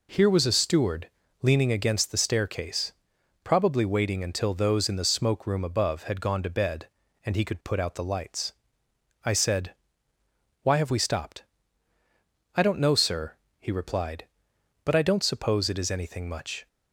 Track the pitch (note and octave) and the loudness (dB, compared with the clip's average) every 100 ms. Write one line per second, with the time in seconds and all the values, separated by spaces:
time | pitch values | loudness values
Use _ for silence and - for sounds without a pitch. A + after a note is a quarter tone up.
0 | _ - G3+ F#3 B2+ - - E3+ A2 D#2+ | _ 4 6 6 4 0 2 2 2 -2
1 | - _ _ _ B2 C3+ C3 A2 A2+ G#2+ | -8 _ _ _ 4 4 4 2 0 0
2 | - G#2+ - A2+ G#2 - F2 - - _ | -2 -2 0 0 0 -6 -6 -6 -6 _
3 | _ _ _ _ - F3 F#3+ C3 G#2 G#2 | _ _ _ _ 0 2 4 2 2 2
4 | G2+ F#2+ F2+ - G#2+ F2+ G#2 G#2+ G#2 F#2+ | 0 -2 -4 -2 -2 0 2 2 0 -2
5 | F2 - A2+ G#2+ - G2 F2+ G2 F#2+ D#2+ | -2 0 0 -2 -2 -2 -2 0 0 -2
6 | - F#2+ G2+ G2 F#2 F#2 F#2+ D#2+ - _ | -6 -4 -2 -2 -2 -2 -2 -4 -14 _
7 | _ _ - G#2 G#2+ G2+ - G2 F2 - | _ _ -4 -2 -2 -6 -4 -2 -2 -6
8 | F2+ F#2+ E2 - - _ _ _ _ _ | -6 -6 -6 -8 -10 _ _ _ _ _
9 | _ _ A#2+ G2+ - G2 F#2 - _ _ | _ _ -2 0 2 0 -2 -16 _ _
10 | _ _ _ _ _ _ C3 D3 C#3+ B2 | _ _ _ _ _ _ 2 2 2 0
11 | - G#2 D2+ - _ _ _ _ _ _ | 0 -2 -4 -18 _ _ _ _ _ _
12 | _ _ _ _ _ - F#3+ - C#3+ C#3+ | _ _ _ _ _ 0 2 2 2 2
13 | - E2 D#2+ _ _ _ - F#2 F2 G2 | 0 -2 -6 _ _ _ -4 -4 -2 -4
14 | E2 E2 - _ _ _ _ _ - D#3+ | -4 -8 -16 _ _ _ _ _ 0 2
15 | D#3 G3+ - - - G#2+ G2+ F#2+ F2+ F#2 | 2 2 0 -2 0 0 0 -2 -4 -4
16 | F2 - F2 E2 - - - _ _ | -6 -8 -8 -8 -10 -14 -14 _ _